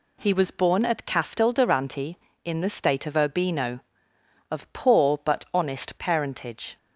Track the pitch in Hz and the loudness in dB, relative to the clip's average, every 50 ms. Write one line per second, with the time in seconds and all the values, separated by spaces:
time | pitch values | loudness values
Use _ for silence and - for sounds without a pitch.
0 | _ _ _ _ - 208 190 180 190 - - - 185 175 175 196 233 - 226 - | _ _ _ _ 0 2 2 4 2 0 2 0 2 4 4 2 2 0 -2 -4
1 | - - - 175 156 - - - 220 240 233 269 254 208 156 135 139 135 - 143 | -4 -2 -2 -2 -2 0 0 2 2 2 4 2 2 2 2 0 0 -4 -6 -6
2 | 139 156 175 _ _ _ _ _ _ 170 165 160 175 208 - - - 160 139 135 | -6 -8 -8 _ _ _ _ _ _ -6 -4 -2 -2 -4 -4 0 0 0 0 0
3 | - 156 139 156 151 147 - 180 180 180 170 151 127 120 123 123 _ _ _ _ | -4 -2 0 0 0 2 0 -2 -2 0 -2 -2 -2 -4 -6 -8 _ _ _ _
4 | _ _ _ _ _ _ _ _ _ _ 156 147 - _ _ - - 254 233 175 | _ _ _ _ _ _ _ _ _ _ -8 -8 -8 _ _ 0 4 4 6 6
5 | 143 139 147 143 _ 156 147 - - _ - 180 160 143 139 127 - - - _ | 6 4 0 0 _ -2 0 0 -2 _ -2 -2 -2 -2 -4 -6 -8 -10 -10 _
6 | - 185 170 156 147 139 131 - - 120 113 - - - - _ _ _ _ | -2 0 0 0 0 -2 -6 -8 -10 -12 -12 -10 -14 -16 -16 _ _ _ _